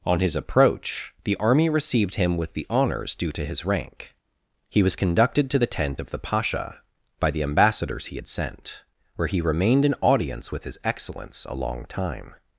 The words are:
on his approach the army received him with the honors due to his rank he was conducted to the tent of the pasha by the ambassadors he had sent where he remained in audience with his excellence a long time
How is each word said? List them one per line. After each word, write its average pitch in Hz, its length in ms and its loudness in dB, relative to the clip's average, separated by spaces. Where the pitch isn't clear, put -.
on 90 140 2
his 90 160 0
approach - 760 0
the 101 140 -2
army 139 320 4
received 127 460 2
him 87 220 2
with 82 160 -4
the - 160 -6
honors 90 460 0
due 82 160 -4
to 78 140 -4
his 73 200 -6
rank 87 500 -4
he - 140 2
was 95 140 4
conducted 110 560 2
to 135 80 2
the 120 80 4
tent - 360 -4
of - 120 -8
the - 80 -6
pasha - 640 -4
by 78 120 2
the 73 120 -2
ambassadors 76 640 2
he 67 100 -10
had 62 120 -8
sent - 560 -4
where 82 120 -2
he 92 120 0
remained 92 440 4
in 143 160 2
audience 92 500 0
with 78 140 -6
his - 180 -8
excellence - 680 -4
a - 60 -6
long 62 320 -4
time 64 480 -6